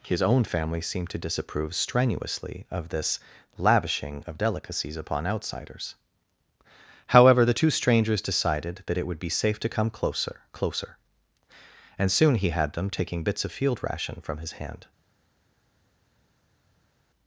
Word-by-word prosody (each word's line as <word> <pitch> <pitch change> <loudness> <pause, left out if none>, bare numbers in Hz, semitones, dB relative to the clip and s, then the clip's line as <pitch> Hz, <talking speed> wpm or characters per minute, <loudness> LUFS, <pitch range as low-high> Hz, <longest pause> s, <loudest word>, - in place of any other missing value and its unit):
His - - -1
own 125 +2 +4
family 85 -4 -3
seemed 85 +1 -4
to - - -4
disapprove 75 +3 -4
strenuously 125 +3 -1
of 85 -2 -6
this 80 -3 -1 0.4
lavishing 70 0 +2
of - - -11
delicacies 75 +3 -3
upon 80 - -4
outsiders. - - -6 1.1
However, 125 0 +9
the 120 - +4
two 160 +7 +3
strangers 110 -6 +3
decided 85 0 -1
that 85 - -2
it 90 - -2
would 90 -3 -6
be 85 - -5
safe 105 +4 +1
to 115 - -1
come 110 0 -1
closer 110 - -3
closer, - - -4 1.0
and 95 -1 +1
soon 150 +5 +5
he 95 -4 +1
had 80 -3 -1
them 90 +4 -3
taking 85 -3 -4
bits 100 +3 -1
of - - -6
field 135 -4 -1
ration - - -5
from 80 -1 -6
his 80 0 -8
hand. - - -11
90 Hz, 140 wpm, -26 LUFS, 80-115 Hz, 1.1 s, However